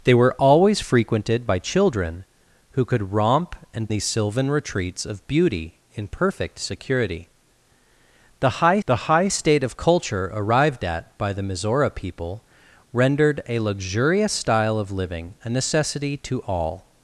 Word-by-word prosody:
They 125 - +6
were 125 +1 +6
always 165 +10 +6
frequented 115 -1 0
by 95 -5 0
children, 95 - 0 0.5
who 130 -2 +1
could 105 -7 -2
romp 125 +11 +1 0.2
and 110 -2 -6
these 105 -2 -3
sylvan 115 +5 0
retreats 100 - -3
of 105 -2 -11
beauty 135 - 0 0.2
in 105 -2 -9
perfect 185 +2 -3
security. 105 -11 -3 1.1
The - - +1
high 175 +5 +5
the - - 0
high 165 +5 +4
state 155 -6 +3
of 130 -4 -4
culture 165 - 0
arrived 120 +4 +2
at 85 -1 -6
by 105 -3 -3
the 100 0 -6
Mizora 105 +6 -1
people 90 +2 -10 0.5
rendered 145 +5 +3
a 115 -1 -2
luxurious 115 - 0
style 110 -2 +1
of 100 -1 -6
living 90 -2 -7
a 115 - -8
necessity 145 +3 -1
to 130 -2 -6
all. 85 -6 -5
115 Hz, 145 wpm, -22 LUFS, 100-145 Hz, 1.1 s, They